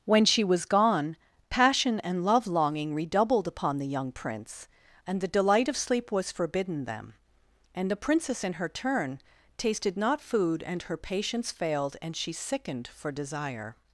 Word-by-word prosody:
When 215 0 +7
she 220 +1 +7
was 180 -3 +2
gone, 195 -7 +4 0.3
passion 255 -2 +5
and 180 -1 -3
love 230 +2 +4
longing 150 -3 0
redoubled 195 - +2
upon 145 -4 -2
the 140 0 -4
young 135 -2 -4
Prince 110 -3 -9 0.4
and 185 +1 -3
the 190 - -1
delight 200 - +4
of 295 -4 -1
sleep 240 -2 -1
was 195 -2 -1
forbidden 175 -4 -3
them, 115 0 -10 0.6
and 185 +1 -3
the 205 - +1
Princess 280 0 0
in 185 -2 -2
her 170 -1 -4
turn 165 - -2 0.4
tasted 215 -4 -1
not 250 +9 +1
food 180 - 0
and 175 +1 -6
her 165 - -5
patience 210 +7 -3
failed 145 -4 -2
and 165 0 -8
she 165 - -3
sickened 165 - -5
for 150 - -8
desire. 140 -6 -7
185 Hz, 170 wpm, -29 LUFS, 150-220 Hz, 0.6 s, When